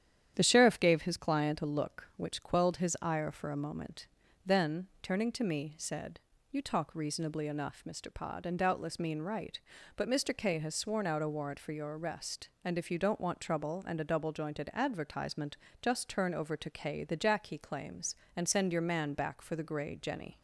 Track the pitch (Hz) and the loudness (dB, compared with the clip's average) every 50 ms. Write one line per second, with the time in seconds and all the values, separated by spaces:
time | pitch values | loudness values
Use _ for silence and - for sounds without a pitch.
0 | _ _ _ _ _ _ _ - 185 - - 240 247 226 - - - 175 165 151 | _ _ _ _ _ _ _ 4 6 8 10 12 10 10 8 8 6 6 6 6
1 | - 180 165 - - - 156 151 147 151 151 - 160 147 147 147 - - - - | 4 -2 -4 -2 0 2 2 4 4 2 0 0 -2 0 0 0 0 0 -4 -16
2 | - - _ - 175 165 - - _ - - 175 175 180 175 - 185 175 - - | -18 -16 _ -6 -6 -4 -4 -8 _ 2 4 4 6 4 4 2 0 0 0 -2
3 | - 170 160 156 151 156 - - - 147 147 143 143 147 - 160 156 - 160 - | 0 0 0 0 0 -2 -4 -4 -6 -4 -2 -2 -4 -4 -6 -6 -8 -10 -12 -14
4 | - - _ _ _ _ _ _ _ 190 190 196 175 147 156 170 185 - - - | -18 -18 _ _ _ _ _ _ _ 4 4 4 6 2 0 -2 -4 -8 -14 -16
5 | - - 185 196 226 240 - - 247 185 160 147 143 156 151 - - - 160 151 | -4 -2 0 0 0 -2 0 0 0 0 0 0 -2 -6 -8 -8 -6 -6 -4 -6
6 | - - 165 - _ _ _ _ _ _ - 277 277 - - 180 151 - - 160 | -6 -10 -12 -16 _ _ _ _ _ _ -6 -6 -4 0 0 0 0 -2 -4 -4
7 | 156 147 147 - 165 156 156 156 151 147 147 147 143 139 - - - 165 160 - | -2 -2 -2 -2 -4 -2 -2 -2 -4 -2 -2 -4 -4 -4 -6 -10 -14 -12 -12 -10
8 | - - _ - - - - 180 175 175 180 175 190 185 185 - - 165 - - | -12 -12 _ -8 -8 -8 -8 -6 -4 -4 0 2 2 2 2 2 -2 -8 -4 -2
9 | 170 160 156 151 156 185 220 196 - - - - _ - - - - - - - | -2 -2 -2 -2 -4 -4 -4 -4 -6 -8 -12 -14 _ -18 -20 -20 -20 -16 -4 -4
10 | 208 220 254 277 - - - - - 202 170 160 151 156 - - - 214 214 220 | 0 2 2 2 2 0 -2 0 0 0 0 0 -2 -2 -4 -4 -2 0 0 0
11 | 202 170 156 151 156 151 151 151 143 143 139 - - - 151 151 151 147 151 156 | 0 2 0 2 0 0 -2 -2 -4 -4 -6 -8 -8 -6 -6 -4 -6 -6 -6 -4
12 | 165 165 - - - - - - - - _ _ _ 180 175 175 160 - 175 165 | -4 -4 -4 -4 -8 -8 -8 -8 -12 -18 _ _ _ -2 -2 0 0 -2 0 2
13 | 190 202 214 - 180 175 - - - - 165 151 151 147 160 190 190 - 170 160 | 2 2 2 2 0 -2 -2 -4 -2 -2 0 0 0 -2 -4 -4 -4 -4 -2 -2
14 | 156 151 165 160 151 156 156 - 156 151 151 - 147 - - - 262 285 233 170 | 0 2 0 2 2 -2 -2 -2 -4 -4 -4 -4 -6 -6 -2 0 0 0 0 -4
15 | 147 - - 139 139 143 - - 147 147 - - - - - - - 240 254 - | -6 -6 -4 -6 -4 -4 -4 -4 -4 -4 -6 -12 -20 -20 -20 -2 0 0 0 0
16 | - - - - 190 180 165 151 156 151 160 - - 156 _ - - 151 151 151 | -4 -4 -2 0 0 0 0 -2 -2 -4 -4 -6 -6 -10 _ -4 -4 -4 -4 -4
17 | 151 - 170 156 - 214 214 202 - - 160 147 - - 156 139 - - - - | -2 -2 -2 2 4 2 2 2 0 -8 -12 -12 -8 -6 -6 -6 -6 -8 -10 -8
18 | 165 - - - - _ - - 175 - - 202 190 185 170 170 165 170 170 165 | -6 -8 -8 -8 -16 _ -4 -2 0 2 4 4 4 4 2 2 2 2 0 0
19 | 151 147 143 - 139 156 - - - - 170 156 156 156 156 147 143 - - 139 | 0 0 -2 -2 -4 -4 -6 -10 -8 -6 -4 -4 -4 -4 -4 -4 -4 -4 -8 -6
20 | - 151 - - - - - _ | -6 -6 -6 -6 -8 -14 -14 _